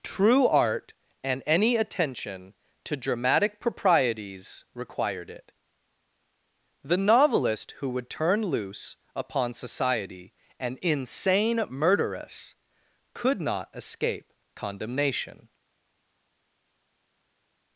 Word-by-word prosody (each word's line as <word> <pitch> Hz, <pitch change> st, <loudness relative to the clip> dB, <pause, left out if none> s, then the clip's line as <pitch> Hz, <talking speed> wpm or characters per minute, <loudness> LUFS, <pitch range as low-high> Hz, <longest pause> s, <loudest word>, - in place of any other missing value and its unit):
True 245 Hz, +6 st, +5 dB
art -, -, +1 dB, 0.3 s
and 130 Hz, 0 st, -2 dB
any 200 Hz, -, +4 dB
attention 125 Hz, -, -3 dB, 0.3 s
to 150 Hz, -, -3 dB
dramatic 135 Hz, -, +1 dB
proprieties 115 Hz, -, 0 dB
required -, -, -5 dB
it. -, -, -16 dB, 1.3 s
The 165 Hz, +6 st, +1 dB
novelist 215 Hz, -, +4 dB
who 135 Hz, -, -4 dB
would 125 Hz, 0 st, -5 dB
turn 185 Hz, +8 st, +1 dB
loose 105 Hz, -, -3 dB, 0.2 s
upon 120 Hz, -1 st, -2 dB
society 110 Hz, -7 st, -1 dB, 0.3 s
an 125 Hz, 0 st, -5 dB
insane 190 Hz, -, +3 dB
murderess 160 Hz, +9 st, 0 dB, 0.6 s
could 250 Hz, -6 st, 0 dB
not 100 Hz, -, -3 dB
escape -, -, -1 dB, 0.2 s
condemnation. 120 Hz, +6 st, -3 dB
140 Hz, 85 wpm, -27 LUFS, -, 1.3 s, True